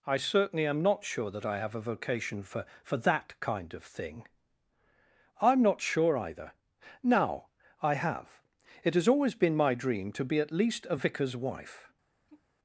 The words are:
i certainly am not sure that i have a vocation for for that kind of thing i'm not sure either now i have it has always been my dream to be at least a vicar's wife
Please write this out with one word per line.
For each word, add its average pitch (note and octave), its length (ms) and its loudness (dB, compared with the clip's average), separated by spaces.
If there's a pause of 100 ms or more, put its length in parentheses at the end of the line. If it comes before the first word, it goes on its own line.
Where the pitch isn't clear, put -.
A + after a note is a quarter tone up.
i C3+ 120 0
certainly D#3+ 480 0
am D3 160 0
not G3 220 2
sure A2 260 -4
that G#2 160 -8
i G#2 140 -2
have G#2+ 160 -6
a A2+ 60 -6
vocation A2 600 -6
for G#2 240 -10 (180)
for - 140 -4
that D#3 420 -2
kind F#2 360 -6
of E2+ 80 -14
thing F2+ 440 -12 (1120)
i'm B3+ 200 6
not G3+ 180 6
sure D#3+ 380 2
either E2 360 -8 (500)
now F3+ 460 2 (340)
i D3+ 100 2
have C#3+ 480 -4 (420)
it E3 120 2
has F3 120 4
always C4+ 280 4
been E3 200 2
my C#3+ 200 4
dream A2+ 380 -2
to C3+ 120 -2
be D3+ 140 0
at D3 120 -2
least G#3+ 360 -2
a F3 80 0
vicar's C3+ 420 -2
wife - 560 -10 (720)